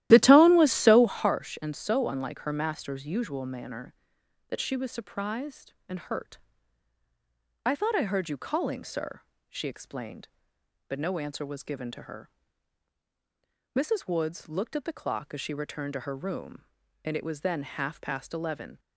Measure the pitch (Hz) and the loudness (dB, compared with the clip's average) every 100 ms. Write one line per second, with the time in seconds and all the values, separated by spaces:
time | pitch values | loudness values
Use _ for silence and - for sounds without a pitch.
0 | _ 233 - 285 339 349 302 - - 226 | _ 10 12 12 12 8 6 6 8 8
1 | 233 - 208 139 - - 156 147 - 240 | 6 2 0 0 -6 -8 -8 -6 -4 -2
2 | - 135 131 147 151 147 156 156 - 135 | -2 -4 -6 -6 -6 -4 -4 -6 -8 -10
3 | 143 202 190 139 131 127 123 117 123 _ | -6 -6 -4 -6 -6 -8 -8 -10 -12 _
4 | _ _ _ _ _ - - 262 262 - | _ _ _ _ _ -8 -4 -4 -6 -8
5 | - - 202 226 294 - - _ - 185 | -10 -6 -6 -6 -8 -14 -20 _ -12 -12
6 | - 226 - - _ _ _ _ _ _ | -6 -8 -8 -20 _ _ _ _ _ _
7 | _ _ _ _ _ _ 247 285 427 427 | _ _ _ _ _ _ -4 -2 -2 -2
8 | 202 190 170 143 - 320 262 127 - - | -2 -4 -4 -10 -4 -2 -2 -6 -8 -8
9 | - - _ _ _ - 143 - - 135 | -8 -12 _ _ _ -10 -10 -10 -12 -10
10 | 110 92 - _ _ _ _ _ _ 139 | -10 -14 -20 _ _ _ _ _ _ -6
11 | 160 180 147 143 143 143 - 135 120 127 | -4 -4 -6 -8 -8 -8 -8 -8 -8 -10
12 | 127 110 - _ _ _ _ _ _ _ | -14 -16 -16 _ _ _ _ _ _ _
13 | _ _ _ _ _ _ _ 254 302 427 | _ _ _ _ _ _ _ -4 0 -2
14 | - 170 160 170 - 156 - 294 - - | 0 -2 -2 -6 -8 -6 -4 -6 -8 -8
15 | 139 110 143 143 - 147 147 - 143 139 | -4 -6 -6 -10 -8 -8 -8 -6 -6 -6
16 | 143 135 180 139 69 - _ _ _ _ | -8 -8 -6 -8 -10 -16 _ _ _ _
17 | 156 156 165 147 180 165 143 - 143 - | -8 -6 -6 -6 -4 -4 -6 -6 -6 -6
18 | - 135 - 165 160 151 90 - _ | -8 -8 -8 -8 -6 -8 -12 -18 _